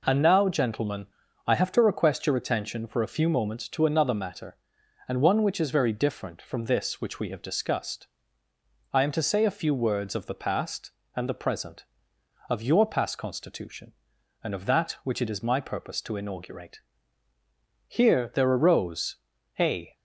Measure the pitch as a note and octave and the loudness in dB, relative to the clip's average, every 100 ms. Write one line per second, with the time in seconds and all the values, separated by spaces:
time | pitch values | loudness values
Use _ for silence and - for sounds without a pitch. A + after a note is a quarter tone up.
0 | - C#3 D#3 F#3+ G3+ - B2 - G#2+ G2+ | 2 4 6 6 4 0 -2 0 -4 -4
1 | G2+ _ _ _ - A2+ F3+ - A3 - | -10 _ _ _ 0 2 2 4 4 4
2 | D#3+ D3 - C3 - A2+ G2+ A2+ A2+ A#2+ | 2 2 0 0 0 -2 -2 -6 -4 -2
3 | A2+ - D#3+ D3 G#2+ A2+ - - D#3 D#3 | -2 0 2 2 0 -4 -8 0 2 4
4 | C#3 G#2+ F#2 - F#2+ _ _ _ _ _ | 2 0 -4 -8 -14 _ _ _ _ _
5 | - B2+ D3+ G#3+ G#3+ - D3 C#3+ B2 G#2+ | -4 4 4 4 2 0 0 2 2 2
6 | C#3+ - F#2 E2+ - B2+ A2+ A#2+ - - | -2 -2 -12 -12 -8 -6 0 0 -2 -6
7 | A2 - G2 F#2+ - - - A2+ - - | -8 -4 -6 -6 -8 -6 -4 -4 -4 -14
8 | - _ _ _ _ _ _ _ _ C3+ | -16 _ _ _ _ _ _ _ _ 0
9 | C#3+ D#3 D3 G#3 G#3+ - D#3 C3+ A#2 G#2 | 2 0 0 2 0 0 0 2 2 0
10 | G2+ A2 - G2 - G2 E3 - - _ | -2 -6 -6 -6 -2 -2 -4 -10 -14 _
11 | _ - B2 B2 - A2+ E2+ E2+ _ _ | _ -6 -4 -2 -2 -4 -8 -14 _ _
12 | _ _ _ _ - A#2 A2+ E3+ A3 - | _ _ _ _ -4 -4 2 4 4 0
13 | A2+ - G2 - - - G#2 - - _ | -2 -4 -8 -8 -14 -12 -12 -12 -18 _
14 | _ _ _ _ A2 G2 G2+ C#3 E3 - | _ _ _ _ -6 -4 0 0 0 -8
15 | C3+ A#2+ A2 G2 A#2 C3 - G2 - - | -6 -2 -2 -2 -2 -2 -2 -8 -8 -12
16 | - G#2 G2+ F#2 F2 - F2 - _ _ | -6 -6 -4 -8 -10 -14 -14 -20 _ _
17 | _ _ _ _ _ _ _ _ _ - | _ _ _ _ _ _ _ _ _ 2
18 | B3 C#3+ A#2+ - C3 B2+ E3 D3 F2+ E2 | 4 4 2 0 2 4 4 4 0 -6
19 | - - _ _ _ - E3 F#2+ E2 _ | -10 -12 _ _ _ -2 -2 -2 -8 _